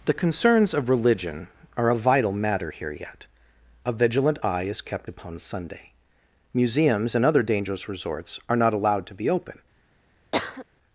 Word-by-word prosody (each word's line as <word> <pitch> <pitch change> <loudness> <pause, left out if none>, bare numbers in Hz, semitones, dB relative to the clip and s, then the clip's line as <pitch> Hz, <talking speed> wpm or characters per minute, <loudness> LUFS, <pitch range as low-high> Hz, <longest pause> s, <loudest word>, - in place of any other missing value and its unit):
The - - +3
concerns 205 +5 +4
of 135 -4 -1
religion 110 -11 +1 0.3
are 120 -1 +3
a - - +3
vital 130 0 +3
matter 105 -1 -2
here 75 - -8
yet. 75 - -14 0.6
A - - 0
vigilant 130 +6 +2
eye 90 -3 -1
is 100 +3 -2
kept - - -8
upon 85 -1 -13
Sunday. 90 -5 -8 0.6
Museums 125 -2 +2
and 120 +1 +3
other 150 -4 +5
dangerous 100 -3 -2
resorts 95 -5 -6
are 120 - +2
not 115 -2 +3
allowed 105 -3 0
to - - -15
be - - -2
open. - - -4
115 Hz, 155 wpm, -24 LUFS, 100-130 Hz, 0.6 s, other